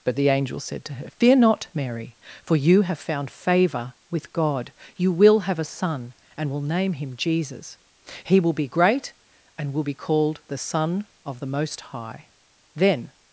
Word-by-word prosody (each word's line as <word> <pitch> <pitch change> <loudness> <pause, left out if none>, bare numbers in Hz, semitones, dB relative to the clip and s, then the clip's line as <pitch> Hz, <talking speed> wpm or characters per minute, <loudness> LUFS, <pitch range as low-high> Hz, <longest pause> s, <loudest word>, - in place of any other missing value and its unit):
But 125 - -1
the 140 +1 +3
angel 135 -1 0
said - - -8
to 145 - -8
her, 130 - -11
"Fear 250 +3 +6
not, 225 -3 +4
Mary, 120 -5 -6 0.3
for 165 - +2
you 170 +7 +6
have 180 -5 -4
found 140 -4 -5
favor 165 -8 0 0.2
with 165 -3 -6
God. 150 -6 -2 0.2
You 185 -1 +1
will 210 +5 +7
have 185 -3 -3
a 160 - -2
son 150 -7 -5 0.2
and 155 -1 -4
will 145 +1 -5
name 180 +5 -1
him 140 -4 -8
Jesus. 155 -1 -3 0.5
He 190 +2 +5
will 170 -3 +1
be 150 -2 -3
great 180 - +2 0.4
and 145 -3 -5
will 155 +2 -1
be 145 -1 -4
called 155 +1 -1
the 140 - -7
Son 165 +8 -2 0.2
of 135 -4 -10
the 140 - -8
Most 145 +3 -4
High." 115 -1 -12 0.5
Then 185 -10 +2
155 Hz, 185 wpm, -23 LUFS, 140-180 Hz, 0.5 s, will